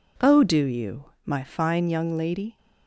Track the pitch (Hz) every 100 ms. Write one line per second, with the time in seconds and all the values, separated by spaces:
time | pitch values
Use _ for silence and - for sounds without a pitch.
0 | _ _ 262 294 196 156 139 120 107 120
1 | 139 _ - 143 135 - 160 170 175 160
2 | 165 160 160 175 214 _ _ _